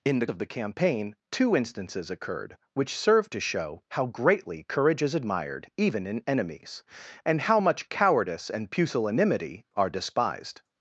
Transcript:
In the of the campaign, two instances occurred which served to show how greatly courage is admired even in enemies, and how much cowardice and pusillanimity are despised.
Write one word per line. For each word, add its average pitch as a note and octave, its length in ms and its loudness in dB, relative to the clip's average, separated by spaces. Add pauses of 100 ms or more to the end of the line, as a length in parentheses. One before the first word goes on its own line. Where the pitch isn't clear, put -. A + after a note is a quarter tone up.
In C#3 140 2
the A#2 120 2
of F#2+ 80 -6
the - 80 -4
campaign, G#2+ 680 -2 (160)
two B3 240 2
instances G2 560 -2
occurred E2 460 -8 (160)
which C3+ 240 -2
served G#3+ 380 4
to G#2+ 60 -4
show E2 500 -4
how C3+ 160 -2
greatly A#2 580 0
courage D3 380 0
is D3 120 0
admired F2+ 640 -4
even G#2+ 300 0
in A2 200 -6
enemies, G2 580 -4 (420)
and D#3+ 160 2
how A3 180 4
much F3+ 300 2
cowardice A2 600 2
and G#2+ 220 -6
pusillanimity A2+ 920 0 (100)
are F#2+ 160 2
despised. - 720 -4 (200)